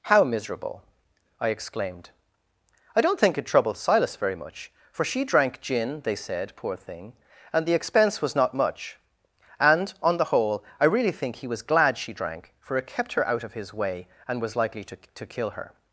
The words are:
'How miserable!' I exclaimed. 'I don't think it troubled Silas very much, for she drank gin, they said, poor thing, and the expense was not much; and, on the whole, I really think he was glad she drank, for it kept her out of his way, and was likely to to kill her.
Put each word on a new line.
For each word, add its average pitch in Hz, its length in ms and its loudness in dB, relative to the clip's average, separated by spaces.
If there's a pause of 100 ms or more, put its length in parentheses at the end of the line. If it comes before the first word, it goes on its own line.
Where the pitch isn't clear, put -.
'How 208 180 8
miserable!' 107 580 -4 (580)
I 117 100 0
exclaimed. 95 600 -8 (880)
'I 220 60 6
don't 339 180 0
think 180 180 4
it 135 80 -6
troubled 113 320 2
Silas 170 380 2
very 95 200 -2
much, 80 360 -14 (200)
for 160 140 -2
she 254 180 -4
drank 143 380 2
gin, 131 400 -4
they 110 140 -2
said, 98 400 -8
poor 98 200 -6
thing, 92 380 -16 (400)
and 160 140 0
the 170 80 2
expense 208 460 2
was 139 140 -2
not 127 200 2
much; - 440 -4 (600)
and, 165 420 4
on 170 160 2
the 165 160 0
whole, 107 300 0 (160)
I 143 60 6
really 202 260 2
think 127 260 -6
he 135 100 -12
was 120 140 -6
glad 151 380 2
she - 140 -10
drank, 82 460 -8
for 131 200 -4
it 127 80 -8
kept - 260 -6
her - 140 0
out 120 180 -2
of 110 120 -12
his 104 180 -10
way, 95 340 -4 (180)
and 123 160 -4
was 110 140 -6
likely 110 300 -2
to - 100 -14
to - 320 -16
kill 110 240 -4
her. - 220 -12 (200)